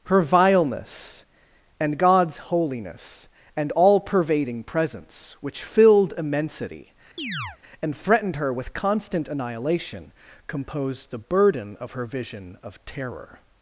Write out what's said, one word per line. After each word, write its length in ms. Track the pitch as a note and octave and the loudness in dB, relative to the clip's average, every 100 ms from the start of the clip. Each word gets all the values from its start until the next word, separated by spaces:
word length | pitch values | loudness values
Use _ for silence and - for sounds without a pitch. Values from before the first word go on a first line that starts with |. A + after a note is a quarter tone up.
Her 160 | - F#3+ | 4 2
vileness 1040 | D3+ F3+ F#3+ F#3+ D3 G#2 G#2+ - - - _ _ _ _ _ _ | 4 4 6 4 2 -4 -10 -12 -12 -14 _ _ _ _ _ _
and 180 | D3+ D3 | -4 2
God's 400 | F3+ F#3 E3+ - | 6 6 4 -4
holiness 880 | - F3 D#3+ B2+ F#2+ - - - - _ _ | -2 0 0 -4 -8 -12 -14 -14 -18 _ _
and 160 | - D3 | -6 -2
all 260 | - F#3+ G3+ | 6 6 6
pervading 640 | G3 G3 D#3 D3+ C3 A#2 | 4 0 2 0 0 -6
presence, 720 | A2 D#3+ D#3+ G2 - - - - | -4 -2 -2 -4 -14 -16 -16 -10
which 220 | C#3 - | -10 -10
filled 500 | - - A3 G#3 F#3+ - | -2 6 8 8 4 -2
immensity, 800 | D#3 C#3+ D3+ - G2+ D#2 - _ _ - C4+ - A#5+ - - - | -4 -2 -4 -6 -10 -10 -18 _ _ -12 -8 -8 -10 -14 -20 -8
and 160 | D#3 C#3 | -8 -6
threatened 400 | - A3 G3+ D3 | 0 0 0 -4
her 160 | C#3+ | -4
with 200 | B2 B2+ | -4 -8
constant 560 | - G3 G#3+ - F3+ D3+ | -4 -2 -2 -2 -6 -4
annihilation, 840 | C#3+ B2 A2+ C3+ E3+ - F#2 D2 _ - - - | -6 -6 -6 -2 -2 -4 -14 -16 _ -20 -18 -10
composed 640 | C#3 C3 D3 C3+ B2+ - | -8 -6 -4 -4 -6 -10
the 80 | A#2 | -14
burden 580 | - F#3 G3+ C#3 G#2 G#2 | -2 4 4 4 -8 -12
of 120 | B2 | -12
her 120 | B2+ | -10
vision 540 | A#2 C3+ A#2 A2 F#2 F#2 | -6 -6 -8 -12 -14 -14
of 220 | G#2+ - | -16 -16
terror. 560 | - - B2+ E2+ - - _ _ | -14 -10 -10 -10 -16 -20 _ _